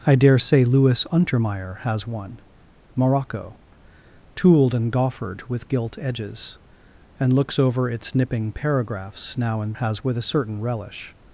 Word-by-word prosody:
I 145 Hz, -, +7 dB
dare 135 Hz, 0 st, +7 dB
say 125 Hz, +2 st, +5 dB
Louis 130 Hz, -1 st, +4 dB
Untermeyer 110 Hz, -, 0 dB
has 110 Hz, -4 st, -3 dB
one 110 Hz, -5 st, -9 dB, 0.6 s
(morocco, 130 Hz, -6 st, -1 dB, 0.8 s
tooled 150 Hz, -9 st, +6 dB
and 115 Hz, -1 st, -1 dB
goffered, 125 Hz, -6 st, -3 dB
with 125 Hz, -1 st, -7 dB
gilt 115 Hz, -4 st, -3 dB
edges), 115 Hz, -5 st, -6 dB, 0.6 s
and 130 Hz, -1 st, +2 dB
looks 140 Hz, +1 st, +1 dB
over 130 Hz, -2 st, +2 dB
its 115 Hz, -1 st, -6 dB
nipping 120 Hz, -4 st, -1 dB
paragraphs 120 Hz, -11 st, -4 dB
now 115 Hz, -3 st, -2 dB
and 105 Hz, +1 st, -5 dB
has 110 Hz, -5 st, -4 dB
with 125 Hz, -2 st, -1 dB
a 115 Hz, -3 st, -2 dB
certain 110 Hz, -6 st, -2 dB
relish. 115 Hz, -2 st, -7 dB
120 Hz, 145 wpm, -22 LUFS, 110-130 Hz, 0.8 s, I